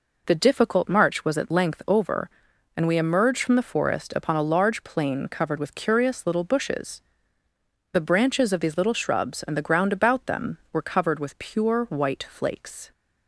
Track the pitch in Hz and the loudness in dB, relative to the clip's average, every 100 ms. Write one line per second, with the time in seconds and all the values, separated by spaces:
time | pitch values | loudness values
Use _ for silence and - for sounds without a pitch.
0 | _ _ - 262 254 - 233 185 - 196 | _ _ -2 4 4 4 2 2 2 4
1 | 156 - 160 147 - 170 175 156 - 214 | 4 2 -2 -2 0 0 0 -2 0 0
2 | 196 - - _ _ _ _ - 165 165 | 2 -4 -6 _ _ _ _ -2 0 2
3 | 165 175 240 262 - 247 - 156 143 - | 2 2 2 0 0 0 0 -2 0 -2
4 | - - - 156 151 165 208 226 - - | -4 -6 -2 0 2 2 2 -2 -6 -4
5 | 143 135 - - 143 147 147 - - 226 | -2 -2 -6 -6 -4 -4 -6 -6 -2 0
6 | 254 254 - 170 175 277 - - - - | 0 -2 -4 -4 -2 -2 -2 -6 -8 -16
7 | _ _ _ _ _ _ _ _ _ 180 | _ _ _ _ _ _ _ _ _ -4
8 | 156 180 262 - 240 185 160 156 196 233 | 2 2 2 2 0 2 0 0 -2 -2
9 | - 101 123 - - 151 151 165 196 190 | -2 -2 -2 -6 -6 -6 0 2 2 2
10 | 226 254 - - - 165 _ 160 - 190 | 2 2 -2 -4 -6 -10 _ -8 -2 0
11 | 170 151 143 - - 220 220 233 240 143 | 0 -2 -6 -10 -6 -2 0 0 -2 -2
12 | 139 - - - 143 - - - - _ | -2 -4 -10 -4 -4 -4 -16 -18 -20 _
13 | _ _ | _ _